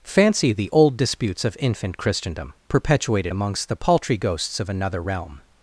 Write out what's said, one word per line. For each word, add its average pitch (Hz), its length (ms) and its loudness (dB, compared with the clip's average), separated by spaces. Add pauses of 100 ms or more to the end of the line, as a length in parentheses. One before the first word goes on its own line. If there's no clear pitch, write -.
Fancy 196 480 4
the 190 200 -2
old 151 260 6
disputes 113 480 -2
of 110 140 -2
infant 107 380 -2
Christendom 80 560 -4 (140)
perpetuated 107 680 0
amongst 98 380 -4
the - 80 -2
paltry 165 400 2
ghosts 95 440 -4
of 107 80 -4
another 95 340 -4
realm!" 82 400 -6 (220)